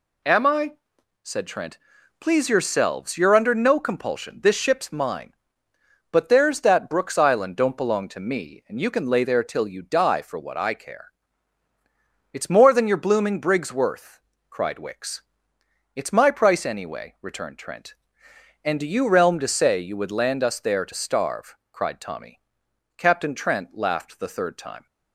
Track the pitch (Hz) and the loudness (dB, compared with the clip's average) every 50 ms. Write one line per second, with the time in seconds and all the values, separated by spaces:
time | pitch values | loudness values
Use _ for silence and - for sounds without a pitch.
0 | _ _ _ _ _ 143 170 214 247 285 302 302 302 302 - _ _ _ _ _ | _ _ _ _ _ 2 2 2 2 0 0 0 -4 -6 -8 _ _ _ _ _
1 | _ _ _ _ _ - - 107 92 - - 107 87 82 - _ _ _ _ _ | _ _ _ _ _ -8 -8 -8 -8 -8 -10 -10 -10 -10 -14 _ _ _ _ _
2 | _ _ _ _ - 320 330 311 254 - 233 185 - - - 147 120 87 71 67 | _ _ _ _ -2 0 0 0 2 2 0 0 0 0 0 2 2 2 0 -4
3 | 69 - - - 175 190 208 220 226 247 240 220 233 262 294 294 - - 196 - | -8 -10 -2 2 4 6 6 6 4 2 0 2 2 2 2 2 0 -6 -8 -6
4 | - 113 73 - - - - - - 202 208 - - 269 262 262 - - 156 147 | -6 -8 -8 -8 -10 -16 -16 2 2 2 2 2 0 -2 -2 -2 -4 -12 -6 -4
5 | 139 123 101 78 57 - _ _ _ _ _ _ _ _ _ _ _ _ _ _ | -4 -4 -4 -8 -10 -16 _ _ _ _ _ _ _ _ _ _ _ _ _ _
6 | _ _ - 165 - - 240 262 285 302 277 - - 214 190 160 - - 151 180 | _ _ 0 0 4 6 6 6 6 4 0 2 4 4 4 4 2 0 -2 -2
7 | 180 - - 180 151 139 127 110 95 92 90 104 127 131 131 - 135 120 110 101 | -2 -2 2 4 4 4 4 2 -2 -6 0 0 0 0 0 -2 -2 -2 -2 -2
8 | 98 90 - 98 92 110 139 117 85 73 71 - _ _ 98 120 175 240 - 240 | -4 -8 -12 -10 -8 -6 -6 -6 -8 -12 -18 -20 _ _ -8 -4 -4 -2 -2 -4
9 | 156 123 123 123 123 127 123 120 117 - - 131 113 104 92 95 87 _ - 165 | -2 2 2 2 2 2 2 0 0 0 -2 -4 -4 -4 -6 -12 -8 _ 0 2
10 | 185 151 101 76 73 - - 82 69 69 65 76 92 110 107 _ - - 55 - | 2 2 0 -2 -4 -8 -12 -12 -10 -10 -6 -4 -4 -4 -4 _ -12 -18 -18 -18
11 | - - _ _ _ _ _ _ _ _ _ _ _ _ _ _ _ _ _ _ | -20 -20 _ _ _ _ _ _ _ _ _ _ _ _ _ _ _ _ _ _
12 | _ _ _ _ _ _ - 135 - - 175 202 254 269 254 240 226 214 202 156 | _ _ _ _ _ _ -12 -12 -6 2 6 8 8 8 8 6 2 0 -2 -2
13 | 139 196 208 214 208 208 202 165 139 170 190 185 147 - 127 131 127 101 - - | 2 0 2 2 2 -2 -4 -2 0 0 0 0 -2 -4 -2 0 0 0 -2 -6
14 | - - - _ _ _ _ _ _ _ - - 98 80 76 - 76 71 - _ | -18 -20 -20 _ _ _ _ _ _ _ -6 -4 -4 -4 -4 -8 -12 -14 -14 _
15 | - - - - _ _ _ _ _ _ _ _ _ _ _ _ _ _ _ 135 | -12 -12 -12 -12 _ _ _ _ _ _ _ _ _ _ _ _ _ _ _ -12
16 | - - - 214 269 285 277 - 226 202 180 - - 135 107 101 92 80 78 57 | -10 0 2 4 4 4 2 4 2 2 2 2 -2 -6 -6 -6 -10 -10 -12 -12
17 | - - _ _ - 92 - - 95 76 67 - - - 67 57 _ - - _ | -12 -14 _ _ -14 -14 -12 -10 -12 -12 -12 -16 -14 -14 -14 -14 _ -20 -20 _
18 | _ _ _ _ _ - _ - _ _ _ _ _ 151 151 143 147 147 185 247 | _ _ _ _ _ -20 _ -20 _ _ _ _ _ -4 -4 -4 -6 -4 -2 -2
19 | 269 233 185 180 175 175 175 160 139 131 - - 165 131 104 92 90 90 104 101 | 0 4 6 6 6 6 4 0 -4 -4 -2 2 2 2 2 0 -4 -8 -6 -6
20 | 101 95 104 110 120 127 135 135 127 120 - - _ 113 101 95 90 - - - | -6 -4 -2 -2 -2 -2 0 0 -2 -2 -4 -4 _ -2 0 0 -2 -4 -8 -12
21 | - - - 113 95 73 58 55 - - - _ _ _ _ - 101 80 76 _ | -6 -2 0 0 0 -2 -4 -8 -12 -18 -20 _ _ _ _ -6 -6 -6 -6 _
22 | - - 76 57 58 60 _ _ _ _ _ _ _ _ _ _ _ _ _ - | -12 -12 -12 -12 -12 -18 _ _ _ _ _ _ _ _ _ _ _ _ _ 0
23 | - 175 175 170 - 151 131 - - 180 139 104 90 - - 104 107 95 87 80 | 2 2 2 2 -2 -6 -6 -4 -4 -2 -2 -2 -4 -10 -8 -4 -2 -2 -2 -2
24 | - _ - _ 95 90 - - 92 82 - - - 57 50 - _ _ _ _ | -6 _ -12 _ -10 -8 -6 -6 -6 -6 -6 -12 -16 -16 -16 -16 _ _ _ _
25 | _ _ | _ _